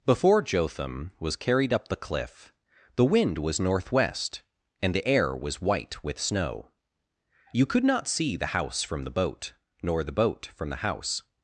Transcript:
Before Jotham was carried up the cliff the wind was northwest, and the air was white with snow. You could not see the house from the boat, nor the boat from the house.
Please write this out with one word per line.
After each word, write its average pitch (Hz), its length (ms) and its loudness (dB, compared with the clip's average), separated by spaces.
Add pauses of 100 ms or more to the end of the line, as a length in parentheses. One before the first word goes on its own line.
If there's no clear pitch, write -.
Before 190 380 4
Jotham 76 760 -2
was 80 160 -2
carried 127 360 2
up 110 180 -2
the 95 60 0
cliff - 560 -8 (460)
the 123 80 8
wind 160 320 2
was 78 220 0
northwest, 95 840 0 (400)
and 92 120 2
the - 140 0
air 92 300 2
was 67 260 -6
white 90 400 -2
with 73 160 -4
snow. 80 520 -4 (840)
You 127 120 4
could 131 180 0
not 135 240 2
see 135 280 -2
the 76 120 -4
house - 340 -2
from 71 220 -4
the 65 60 -6
boat, 71 440 -2 (280)
nor 82 200 0
the 71 100 -4
boat 104 440 0
from 73 140 -6
the 67 120 -6
house. - 400 -4 (220)